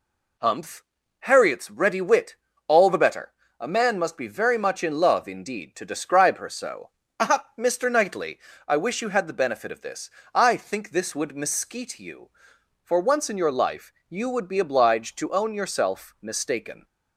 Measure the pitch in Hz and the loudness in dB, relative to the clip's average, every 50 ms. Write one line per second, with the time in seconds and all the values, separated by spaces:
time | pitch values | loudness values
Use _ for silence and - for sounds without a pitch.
0 | _ _ _ _ _ _ _ _ 123 117 107 147 165 - - - _ _ _ _ | _ _ _ _ _ _ _ _ 0 0 0 0 -6 -12 -18 -20 _ _ _ _
1 | _ _ _ _ - 220 262 269 226 165 127 - - - 104 117 175 208 175 190 | _ _ _ _ 2 6 6 6 6 6 2 -2 -8 -18 -4 0 0 0 0 -2
2 | 185 175 233 175 - - - _ _ _ _ _ _ - 151 165 190 190 170 170 | 2 4 4 4 4 -4 -20 _ _ _ _ _ _ 4 6 6 8 6 6 4
3 | 151 117 - - - _ _ _ _ _ _ _ 117 139 180 226 240 247 220 185 | 4 2 2 -2 -14 _ _ _ _ _ _ _ -8 -2 0 2 2 2 2 0
4 | 170 160 - - 123 107 104 151 214 247 240 226 202 196 185 - - 160 147 147 | -4 -4 -4 -10 -12 -10 -4 -2 0 0 0 2 0 -2 -2 -2 -4 -4 0 2
5 | 180 165 113 92 - 98 92 95 92 127 131 104 - - _ - 107 92 101 - | 4 4 4 2 0 -8 -14 -12 -10 -10 -10 -10 -12 -14 _ -18 -12 -10 -10 -10
6 | - - 175 185 190 165 107 - 101 82 - - 98 76 60 50 - _ _ _ | -4 2 4 6 6 6 4 0 -10 -12 -10 -10 -10 -10 -10 -12 -16 _ _ _
7 | _ _ _ - 226 - 294 277 - _ _ - 226 247 233 - - 247 240 233 | _ _ _ -4 0 2 2 0 0 _ _ -2 -2 -2 -2 -2 -4 0 0 0
8 | 208 180 - 104 85 - - _ _ - - - _ - 147 151 175 247 226 - | 0 0 -4 -8 -10 -10 -10 _ _ -20 -20 -18 _ -2 0 0 0 -2 -4 -4
9 | 240 208 180 202 180 160 139 - 131 123 110 - - 101 80 _ - 73 - - | -6 0 -2 -2 -2 -2 -2 -2 -2 -2 -2 -6 -8 -14 -14 _ -12 -14 -12 -12
10 | - - _ - _ _ _ 175 226 247 214 - - - 208 208 208 - 135 180 | -16 -18 _ -20 _ _ _ 4 4 4 2 0 -4 -8 -8 -8 -8 -4 -4 -4
11 | 180 - - 143 156 147 139 143 147 147 - - - _ - 240 247 - - - | -4 -4 -6 -6 -6 -6 -6 -8 -6 -4 -4 -6 -6 _ -10 -12 -12 -12 -14 -14
12 | 98 85 71 64 60 _ _ _ _ _ _ _ _ _ _ _ _ _ 170 175 | -14 -16 -14 -16 -20 _ _ _ _ _ _ _ _ _ _ _ _ _ 0 0
13 | 180 240 285 302 294 - 214 190 175 151 131 127 107 78 78 76 - - _ _ | 2 2 0 0 -2 -6 -4 -2 0 0 2 2 0 0 0 -8 -16 -20 _ _
14 | _ _ 165 190 233 254 247 247 190 180 190 190 190 143 135 131 120 117 113 113 | _ _ -8 -6 -4 -2 -4 -4 -4 -2 -2 -2 -2 0 4 4 4 6 4 2
15 | 113 - _ - 156 - 180 190 214 220 214 202 196 - - - 110 95 95 - | -2 -8 _ -8 -6 -2 -2 -2 -2 -2 -6 -6 -8 -6 -2 -2 -2 -2 -2 -6
16 | - - _ _ - 107 110 - - - 131 110 - - 64 55 50 _ _ _ | -12 -20 _ _ -12 -8 -8 -8 -4 -4 -4 -6 -6 -12 -18 -18 _ _ _ _
17 | _ _ _ | _ _ _